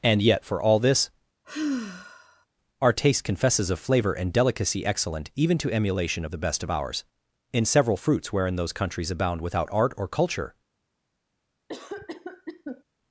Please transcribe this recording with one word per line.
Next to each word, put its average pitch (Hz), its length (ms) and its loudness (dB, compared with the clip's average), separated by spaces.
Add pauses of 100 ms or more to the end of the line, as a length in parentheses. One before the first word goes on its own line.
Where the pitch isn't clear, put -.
And 107 180 4
yet 107 220 4
for 92 180 -4
all 110 180 6
this, 123 300 2 (1700)
our 123 120 4
taste - 320 2
confesses 104 460 2
of 87 80 0
flavor 117 340 2
and 90 200 -2
delicacy 113 540 0
excellent 80 480 -4
even 160 240 2
to 90 140 -2
emulation 92 520 0
of 80 80 -6
the 82 80 -6
best 78 240 -2
of 80 80 -6
ours, 73 340 -4 (500)
in 113 120 2
several 117 320 4
fruits - 380 -2
wherein 92 220 0
those 87 180 -2
countries 90 380 -4
abound 87 300 -2
without 85 320 -2
art 120 240 0
or 98 100 -4
culture. - 480 -4 (2500)